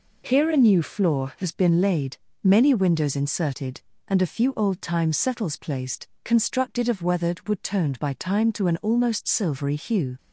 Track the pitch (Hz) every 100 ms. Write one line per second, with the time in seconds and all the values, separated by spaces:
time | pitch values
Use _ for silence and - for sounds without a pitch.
0 | _ _ - 269 320 302 233 185 156 -
1 | 185 139 135 - 175 - 180 170 196 170
2 | 135 - - - 190 202 285 226 185 160
3 | 147 139 143 - 156 131 131 131 - -
4 | _ 196 180 - 254 247 202 190 - 170
5 | 165 156 262 247 180 - - 131 127 -
6 | - - - 233 - - 262 - 240 214
7 | 170 175 170 175 - 208 - 202 151 135
8 | 147 135 175 202 226 214 180 165 208 240
9 | 240 220 - - 185 135 139 151 - 220
10 | 131 127 _